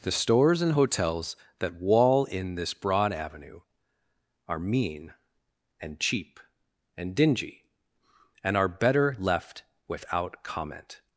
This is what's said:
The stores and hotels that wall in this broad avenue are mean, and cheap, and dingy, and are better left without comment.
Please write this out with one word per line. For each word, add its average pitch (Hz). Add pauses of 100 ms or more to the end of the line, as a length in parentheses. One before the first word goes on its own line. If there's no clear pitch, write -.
The 92
stores 151
and 165
hotels 87 (240)
that 85
wall 123
in 92
this 85
broad 101
avenue 78 (880)
are 82
mean, 87 (680)
and 76
cheap, - (580)
and 92
dingy, 139 (800)
and 98
are 95
better 131
left 92 (240)
without 87
comment. - (160)